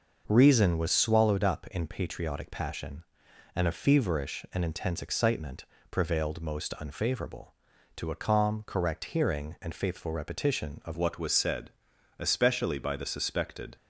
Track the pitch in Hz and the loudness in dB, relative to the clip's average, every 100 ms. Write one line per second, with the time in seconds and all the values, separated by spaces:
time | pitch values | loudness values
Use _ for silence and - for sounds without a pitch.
0 | _ _ - 110 139 123 95 82 82 - | _ _ 4 8 8 8 4 4 0 0
1 | - 110 110 101 101 82 - 95 82 - | 4 4 4 4 2 0 -4 -4 -4 -2
2 | 87 - 80 73 - - 73 - 76 71 | -4 -2 -4 -4 -8 -4 -4 -4 -8 -10
3 | - _ _ - - - 90 - - 147 | -14 _ _ -20 -10 0 0 2 4 4
4 | 104 78 69 - - 92 85 - 92 87 | 4 0 -2 -8 -6 -2 -2 -2 -4 -4
5 | - - 113 117 76 65 - _ _ - | -4 0 0 0 -6 -10 -16 _ _ -2
6 | 85 80 78 78 80 76 - - 76 - | 2 2 0 -2 -4 -4 -4 -6 -8 -4
7 | 113 127 71 58 52 _ _ _ _ - | -4 -2 -6 -10 -14 _ _ _ _ -8
8 | 80 78 - 107 104 107 - 95 87 78 | -6 -4 2 2 2 -2 -4 -2 0 -2
9 | - 165 123 73 76 80 85 - 95 - | -4 0 0 0 -4 -6 -8 -4 -4 -4
10 | 82 80 76 - 147 - 73 71 - 78 | -6 -4 -6 -2 -2 -2 -6 -8 -8 0
11 | 85 - 80 - 85 65 - _ _ _ | -2 0 -2 0 0 -2 -8 _ _ _
12 | _ - - - 123 - 98 71 69 71 | _ -6 -4 2 2 2 -2 -2 -4 -4
13 | 69 - - 90 80 - - - | -6 -6 -4 -2 -4 -6 -12 -12